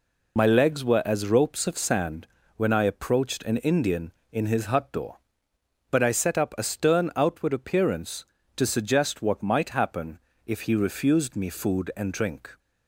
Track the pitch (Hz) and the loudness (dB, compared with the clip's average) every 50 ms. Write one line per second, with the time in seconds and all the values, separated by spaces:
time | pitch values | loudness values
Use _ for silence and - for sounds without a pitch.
0 | _ _ _ _ _ _ _ 110 110 110 113 120 139 160 151 143 135 120 117 107 | _ _ _ _ _ _ _ 4 4 6 6 6 6 4 0 -2 0 2 2 2
1 | - 101 110 104 101 101 107 123 147 147 - - - 180 - - - - 123 98 | 2 0 -2 -2 0 4 4 4 4 2 -2 -6 -6 -4 -4 -4 -2 0 0 0
2 | 87 80 78 80 - _ _ _ _ _ _ - 110 107 110 107 104 101 - _ | 0 -4 -6 -10 -12 _ _ _ _ _ _ -2 0 2 2 4 2 2 0 _
3 | - - 123 127 135 - - - - - 110 117 - 151 175 175 123 98 87 85 | -2 0 0 0 0 -2 -6 -8 -4 -4 -4 -2 0 0 0 2 2 0 -2 -2
4 | 82 85 _ _ _ _ - 113 110 107 113 113 104 95 123 143 - _ - 85 | -4 -10 _ _ _ _ -6 -4 -2 0 -2 -2 -2 0 -2 -2 -2 _ -8 -8
5 | 65 - - _ _ _ _ _ _ _ _ _ _ _ _ _ _ _ - 127 | -8 -8 -12 _ _ _ _ _ _ _ _ _ _ _ _ _ _ _ 2 2
6 | 123 120 120 - - 175 - 160 151 - - - 110 - - _ - 156 165 175 | 2 2 0 0 -2 0 0 0 -2 -2 -4 -8 -6 -6 -4 _ 2 2 2 2
7 | 175 165 - 123 143 170 - - - 156 139 127 _ - - 185 190 156 92 80 | 0 0 0 0 0 0 0 -2 -2 -2 -2 -4 _ -2 0 0 2 0 -2 -4
8 | 80 - - - - _ _ _ _ _ _ - 135 - - 123 107 104 127 139 | -6 -10 -12 -14 -14 _ _ _ _ _ _ -2 -2 0 0 -2 0 2 2 2
9 | 147 - - - 113 107 101 - - 98 113 139 165 - - 139 110 - - 87 | 2 0 -4 -4 -2 -2 -2 -2 0 0 0 0 0 -2 0 -2 -2 0 -2 -8
10 | 82 80 80 - _ _ _ _ _ - 110 - - - 113 107 101 92 - - | -8 -8 -12 -16 _ _ _ _ _ -6 -6 -6 0 0 2 2 2 0 -2 0
11 | - 139 151 165 147 127 - 104 95 90 - - - 107 92 92 90 - - - | 0 2 2 2 0 -2 -4 -4 -4 -4 -6 -4 -2 -2 0 0 -2 -4 -6 -6
12 | 104 95 90 - 113 98 73 - - - - _ _ _ _ _ _ | -6 -6 -4 -4 -4 -4 -4 -10 -18 -20 -20 _ _ _ _ _ _